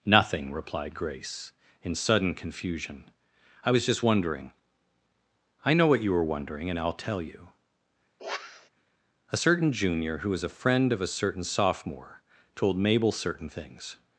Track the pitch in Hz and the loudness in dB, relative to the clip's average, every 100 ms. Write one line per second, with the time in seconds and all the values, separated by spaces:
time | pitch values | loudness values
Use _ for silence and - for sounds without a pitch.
0 | 104 104 95 82 69 76 - 80 73 80 | 6 6 6 -4 -6 -8 -6 -6 -6 -6
1 | 82 69 - - - _ _ _ 95 80 | -6 -6 -12 -12 -16 _ _ _ -6 -4
2 | - 107 92 80 - - 92 80 - 69 | 2 2 2 -4 -8 -6 -6 -6 -8 -14
3 | - _ _ _ _ - 123 123 - 113 | -20 _ _ _ _ -6 2 2 2 2
4 | 117 104 85 71 65 _ _ _ _ _ | 4 4 0 -4 -10 _ _ _ _ _
5 | _ _ _ _ _ _ 135 165 165 127 | _ _ _ _ _ _ 2 4 6 4
6 | 104 87 80 76 71 76 87 87 82 - | 4 2 2 -2 -6 -6 -4 -2 -2 -4
7 | - 98 80 - 90 _ _ _ _ _ | -4 -4 -6 -12 -20 _ _ _ _ _
8 | _ _ - - - - _ _ _ _ | _ _ -10 -10 -10 -20 _ _ _ _
9 | _ _ _ - 160 175 160 113 95 82 | _ _ _ 0 2 4 2 2 0 0
10 | 80 78 101 90 87 - 123 127 131 110 | -2 -2 -2 -2 -4 -2 2 4 2 0
11 | 90 - 98 95 87 - 98 87 90 65 | -2 -2 -2 -2 -4 2 2 0 -6 -10
12 | - - _ _ _ - 101 92 104 113 | -16 -20 _ _ _ -2 0 2 2 4
13 | 110 - 90 - 78 - 67 62 - - | 2 0 -6 -6 -10 -10 -14 -16 -18 -18
14 | _ | _